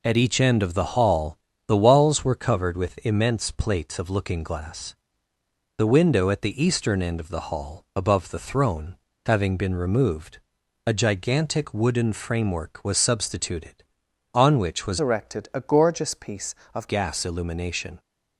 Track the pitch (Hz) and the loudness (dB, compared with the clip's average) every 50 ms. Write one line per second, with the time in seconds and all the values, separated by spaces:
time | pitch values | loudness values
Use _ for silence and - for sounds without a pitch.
0 | _ 117 113 117 127 120 - - 131 131 120 110 98 90 85 98 87 - - 123 | _ 2 2 4 2 2 2 4 4 6 6 4 2 2 0 -2 -2 0 2 2
1 | 117 104 87 80 78 76 - _ _ _ _ _ _ - 110 101 101 117 135 143 | 4 4 4 2 0 -4 -8 _ _ _ _ _ _ 2 2 6 8 8 8 8
2 | 147 156 147 - - 131 120 - - - 117 92 90 90 85 90 92 87 - - | 6 4 2 0 0 -2 -2 0 0 -2 0 0 0 -4 -2 -2 -4 -4 -6 -6
3 | - 117 107 104 110 123 117 107 - - - - - 117 101 85 73 - - - | -2 0 2 2 2 2 0 -2 -4 -8 -4 -4 -2 0 0 -2 -2 -6 -8 -8
4 | 87 85 95 98 - - 92 85 80 - 85 80 80 80 - - - - - _ | -6 -2 -4 -4 -2 -2 -6 -6 -4 -6 -8 -8 -8 -12 -14 -14 -16 -16 -18 _
5 | _ _ _ _ _ _ _ _ _ _ _ _ _ _ _ - 110 107 123 151 | _ _ _ _ _ _ _ _ _ _ _ _ _ _ _ 0 2 4 6 6
6 | 175 175 131 98 92 95 101 - - 104 95 120 156 185 - - - 123 101 95 | 6 4 4 4 2 2 0 0 -4 -6 -2 0 -2 0 0 -2 -2 -2 -2 0
7 | 90 87 85 82 80 80 82 78 - - - 76 73 73 76 - _ _ _ 101 | -2 -4 -4 -6 -8 -8 -8 -8 -6 -6 -8 -8 -8 -10 -14 -16 _ _ _ -2
8 | 95 107 101 92 - - - 87 - - - 135 143 117 87 78 80 85 92 _ | 2 2 2 2 0 -6 -12 -12 -10 -4 -2 0 0 0 -2 -4 -8 -12 -14 _
9 | _ _ _ _ _ - 113 101 101 95 95 90 101 92 92 90 90 90 98 127 | _ _ _ _ _ 0 2 2 2 0 0 0 -2 -2 -2 -2 -2 0 0 2
10 | 139 104 80 78 80 - - - _ _ _ _ _ _ _ _ _ 113 110 95 | 2 0 -2 -4 -10 -18 -20 -20 _ _ _ _ _ _ _ _ _ -4 -2 0
11 | 120 107 104 92 - 120 127 151 165 147 - 160 147 - - 104 113 123 123 120 | 0 0 0 0 -2 -2 0 0 0 0 -2 -4 -4 -4 -4 0 0 2 2 2
12 | 117 113 104 - - - 117 113 113 101 90 82 80 - _ - _ 101 98 - | 0 0 -2 -4 -6 -4 -2 0 0 0 -2 -4 -6 -10 _ -8 _ -4 -2 0
13 | - - 120 101 - - - 95 - - 90 82 - - _ _ _ _ _ _ | 0 0 0 -2 -4 -8 -6 -8 -6 -6 -6 -8 -8 -12 _ _ _ _ _ _
14 | _ _ _ _ _ _ - 123 131 147 151 127 92 80 - - - 110 95 - | _ _ _ _ _ _ 2 4 6 6 6 4 2 -2 -4 -6 -6 -4 -4 -2
15 | 156 127 113 107 - _ - 107 - - - 135 - - 147 151 156 170 165 - | 0 0 0 -2 -4 _ -10 -10 -10 -8 -10 -10 -2 2 4 4 4 4 2 -2
16 | 156 - - _ - - 104 98 - - - _ - _ _ 113 - - 107 101 | -6 -6 -6 _ -12 -14 -12 -10 -12 -12 -14 _ -20 _ _ -10 -6 -2 -2 0
17 | 98 82 - - - 92 85 90 87 85 82 85 87 90 - - - - - - | 0 -2 -4 -4 -6 -4 -4 -4 -4 -4 -4 -4 -6 -4 -6 -6 -8 -8 -14 -18
18 | _ _ _ _ _ _ _ | _ _ _ _ _ _ _